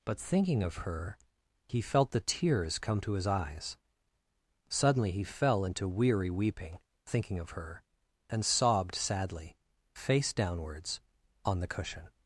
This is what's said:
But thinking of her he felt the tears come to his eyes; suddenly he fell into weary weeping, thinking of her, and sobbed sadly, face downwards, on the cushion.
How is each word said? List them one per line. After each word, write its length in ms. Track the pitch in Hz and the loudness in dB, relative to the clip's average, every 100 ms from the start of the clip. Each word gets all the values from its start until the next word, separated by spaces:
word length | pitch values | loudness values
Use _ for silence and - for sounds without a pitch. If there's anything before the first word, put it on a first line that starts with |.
But 140 | - 110 | -4 -6
thinking 440 | - 180 185 127 | 0 2 4 2
of 140 | 90 - | 0 -4
her 400 | 85 82 85 - _ _ _ _ _ | -6 -6 -8 -10 _ _ _ _ _
he 140 | 120 | -4
felt 300 | - 139 135 | 2 2 4
the 80 | 117 | 0
tears 600 | - - 175 120 82 - | -2 0 2 2 0 -2
come 200 | - 107 | 0 0
to 120 | 107 | 0
his 140 | 101 95 | 0 2
eyes; 500 | 98 78 80 - - _ _ _ _ _ _ _ _ _ | 2 0 -8 -12 -14 _ _ _ _ _ _ _ _ _
suddenly 420 | - 139 131 104 | 2 4 4 2
he 120 | 92 | 0
fell 420 | 95 - 139 107 | -4 0 2 4
into 240 | 92 90 95 | 2 -2 -2
weary 420 | 92 127 104 90 | 2 4 4 2
weeping, 500 | 90 107 - 90 85 _ _ | 2 0 0 -10 -12 _ _
thinking 340 | - 120 - 92 | -2 -2 0 -6
of 120 | 85 | -6
her, 320 | - 82 82 _ _ _ _ _ | -8 -10 -12 _ _ _ _ _
and 160 | 110 | -2
sobbed 500 | 104 - 123 104 90 | 0 4 4 4 0
sadly, 640 | - - 98 95 85 80 - _ _ _ | -4 -4 -2 -4 -6 -12 -20 _ _ _
face 400 | - - 139 139 | -8 0 0 0
downwards, 680 | - 95 85 78 76 - - _ _ _ _ | -2 -2 -2 -6 -10 -10 -10 _ _ _ _
on 160 | - 92 | 0 0
the 80 | 87 | -2
cushion. 420 | - 80 82 80 _ | -4 -6 -10 -16 _